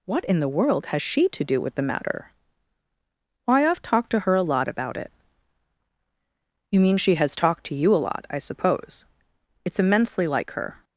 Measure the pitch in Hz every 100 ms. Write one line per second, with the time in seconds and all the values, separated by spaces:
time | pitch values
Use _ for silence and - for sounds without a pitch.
0 | - 262 - 175 143 143 285 156 - 151
1 | - - 370 - 143 131 135 - 135 -
2 | - - - _ _ _ _ _ _ _
3 | _ _ _ _ - 269 302 349 - 233
4 | 233 220 190 185 175 135 131 - 127 -
5 | - _ _ _ _ _ _ _ _ _
6 | _ _ _ _ _ _ _ 196 190 190
7 | - 160 147 - 165 170 - 139 165 185
8 | 113 - - 143 - - 185 151 - -
9 | - _ _ _ _ _ 180 - 190 208
10 | 233 - 170 135 - - - - _